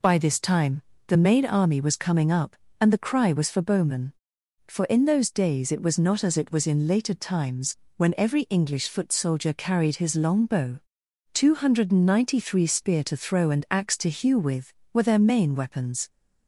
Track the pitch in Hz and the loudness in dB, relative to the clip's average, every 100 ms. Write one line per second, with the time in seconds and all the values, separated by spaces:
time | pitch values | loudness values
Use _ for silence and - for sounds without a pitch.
0 | 190 175 156 - - 175 143 143 - - | 4 2 2 -2 0 0 0 -4 -10 -20
1 | - 170 175 247 269 202 180 139 147 - | 0 2 4 4 2 0 2 0 -2 -4
2 | 175 170 156 170 147 _ - _ 220 214 | -2 0 2 0 -2 _ -20 _ 2 2
3 | - 262 214 147 156 196 175 196 156 127 | -2 0 0 0 -2 -2 0 0 0 -2
4 | 131 _ _ _ _ _ _ - 190 233 | -8 _ _ _ _ _ _ -6 0 2
5 | 285 294 226 - 180 135 131 151 170 160 | 2 2 0 0 0 0 -2 -2 -2 2
6 | 170 208 190 160 147 156 156 147 151 202 | 0 2 0 -2 -2 -2 0 0 0 0
7 | 214 185 - 180 135 127 131 - - - | -2 -8 -4 -4 -4 -4 -8 -10 -20 0
8 | 170 175 220 294 - 180 147 139 - - | 0 2 0 0 0 -2 0 -4 -6 -8
9 | 170 - 170 156 160 147 - 185 156 143 | -4 -4 -2 -2 -2 -4 -4 0 0 0
10 | 165 156 160 196 226 196 127 127 _ _ | -2 0 0 0 0 -2 -4 -8 _ _
11 | _ _ _ - 285 302 277 233 196 190 | _ _ _ 0 2 2 2 2 4 4
12 | 180 208 247 254 - 190 165 - - 165 | 4 2 2 -2 -2 0 0 -2 -2 -2
13 | 139 143 - 185 165 147 - 190 202 - | -2 -6 -2 0 2 0 0 -4 -2 -4
14 | 175 147 262 262 143 131 135 _ _ 233 | -4 -2 0 0 0 -4 -8 _ _ -2
15 | 233 214 208 240 160 135 131 135 123 123 | 2 4 4 2 0 -2 -4 -6 -6 -6
16 | - _ _ _ | -10 _ _ _